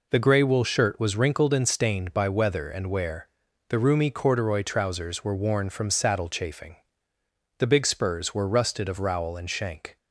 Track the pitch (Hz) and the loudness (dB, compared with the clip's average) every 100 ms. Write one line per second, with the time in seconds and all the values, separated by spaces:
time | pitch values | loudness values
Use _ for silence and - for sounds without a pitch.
0 | _ 131 131 139 139 131 117 - 107 - | _ 2 6 6 6 4 2 2 2 2
1 | 110 101 135 143 147 139 123 - 117 98 | -2 2 0 2 2 2 0 0 0 0
2 | 90 104 101 101 107 92 143 95 95 98 | -2 -2 0 2 0 0 -6 -8 -4 -4
3 | 85 82 - _ _ _ _ 117 131 151 | -4 -8 -14 _ _ _ _ 0 2 2
4 | 147 - 139 123 110 104 98 110 98 90 | 0 0 2 2 2 0 0 -2 -2 -4
5 | 85 87 104 98 107 104 98 - 104 - | -8 -6 -4 -2 0 0 -4 -4 -4 0
6 | 117 98 85 - 87 - 78 - _ _ | 0 0 -4 -6 -6 -8 -18 -20 _ _
7 | _ _ _ _ _ _ 123 143 127 - | _ _ _ _ _ _ 2 2 2 -2
8 | 101 85 80 104 98 117 117 - 95 95 | -2 -2 -4 -2 0 0 0 -4 -6 -2
9 | 95 90 82 87 87 - 98 78 - _ | -2 -2 -4 -8 -8 -6 -6 -8 -16 _
10 | _ | _